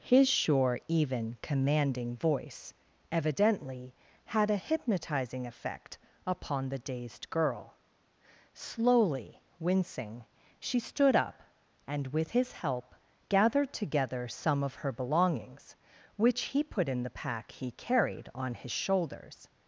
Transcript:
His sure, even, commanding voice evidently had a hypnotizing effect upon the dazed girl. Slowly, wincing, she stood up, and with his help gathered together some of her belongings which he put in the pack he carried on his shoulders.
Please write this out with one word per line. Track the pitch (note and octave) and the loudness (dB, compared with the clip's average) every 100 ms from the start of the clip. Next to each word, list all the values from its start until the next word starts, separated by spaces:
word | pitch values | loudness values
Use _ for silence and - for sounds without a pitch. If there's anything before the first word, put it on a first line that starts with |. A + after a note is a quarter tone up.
His | - B3+ C4 | 6 6 6
sure, | - - C3+ C3 B2 - | 2 2 4 2 0 0
even, | E3 C#3+ B2 A2+ B2 | 0 2 0 -4 -6
commanding | - C#3 C3+ D3+ C#3+ C3 A#2+ A#2+ | -2 2 2 2 2 0 -4 -2
voice | E3 C#3 - - - _ _ _ _ | 0 0 -4 -14 -18 _ _ _ _
evidently | E3+ D3+ D3 G#3+ G#3 C#3+ B2+ B2+ _ _ _ | -2 0 2 2 2 -4 -10 -12 _ _ _
had | - A3 G#3 | -4 0 2
a | G#3 | 0
hypnotizing | - D#4 - F#3 - C#3+ B2+ C3 | 0 -2 0 -2 0 -4 -2 -6
effect | B2 - B2+ - - - _ _ | -8 -8 -8 -8 -14 -20 _ _
upon | - F3+ - C#3 C3+ | -6 -6 -2 -4 -2
the | C3 | -4
dazed | - B2 A#2+ - - | -6 -6 -8 -10 -4
girl. | E3 D#3 A2+ - _ _ _ _ _ _ - _ | 0 0 0 -12 _ _ _ _ _ _ -20 _
Slowly, | - - - A#3 B3 G3 C3+ G2+ - _ _ | -16 -12 0 4 6 4 0 -6 -16 _ _
wincing, | E3 F#3 F3+ - G#2+ A#2 - _ _ _ | 2 2 2 -4 -6 -8 -14 _ _ _
she | - B3 | -2 -2
stood | - - C#4 | -2 2 4
up, | G#3 B2 - - _ _ _ - | 4 0 -8 -20 _ _ _ -6
and | D3 C3 | -4 -2
with | D3+ D#3+ | -2 0
his | A#3+ B3+ | 0 0
help | - D#3+ B2 - - _ _ _ | -4 -4 -4 -8 -20 _ _ _
gathered | G3 A3+ C#4+ C#4+ | 4 4 4 0
together | - E3+ C#3+ C3 B2+ A#2+ | -2 0 0 0 -2 -6
some | - E3 C#3+ | -2 0 2
of | C#3 - | 0 -2
her | C#3+ | -6
belongings | A#2+ B2+ D#3 F3+ C#3 A2 C3 - - _ - - - | -4 0 2 2 0 -6 -18 -20 -20 _ -20 -20 2
which | A#3 A#3+ - | 2 2 -2
he | C#4 | -2
put | D4+ - C#3 | -2 -2 0
in | B2 | 0
the | B2 | -4
pack | - C3+ A#2 - | -6 -6 -6 -8
he | - B2+ | -8 -8
carried | - - B3 C3 G2 - | -8 0 0 2 -4 -10
on | B2 B2+ | -6 -6
his | A#2+ B2 | -6 -8
shoulders. | - - F#3+ E3 - - - - _ | -6 0 0 0 -6 -14 -20 -20 _